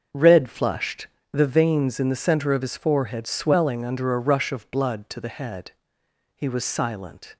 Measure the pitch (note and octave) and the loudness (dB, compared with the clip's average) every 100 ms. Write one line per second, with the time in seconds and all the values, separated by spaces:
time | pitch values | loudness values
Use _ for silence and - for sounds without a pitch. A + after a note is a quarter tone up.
0 | _ C#3 D#3+ E3+ C3 - A#2+ D#2+ - - | _ 6 8 8 6 -2 -2 -2 -8 -10
1 | - _ _ C#3 C#3+ C#3+ E3 D3+ C3+ A#2+ | -16 _ _ 0 2 4 4 2 0 0
2 | C3 C3 - D#3 C#3+ C#3 B2 - D#3 C#3+ | -2 0 0 0 0 -2 -4 -4 0 0
3 | A#2+ A#2 A#2 - - F3+ D#3 A#2+ A#2+ B2+ | -2 -6 -8 -4 2 2 2 -2 -4 -4
4 | B2+ B2 B2 C#3 - B2+ _ C3+ C3+ G#2+ | -2 -2 0 0 0 -8 _ -4 -2 -4
5 | G#2 - A2+ - B2+ F#2+ - _ _ _ | -10 -10 -10 -10 -10 -10 -12 _ _ _
6 | _ _ _ _ C#3 B2 - - A#2+ G#2 | _ _ _ _ -4 -4 -4 -4 -4 -6
7 | F#2 G2 - | -12 -16 -20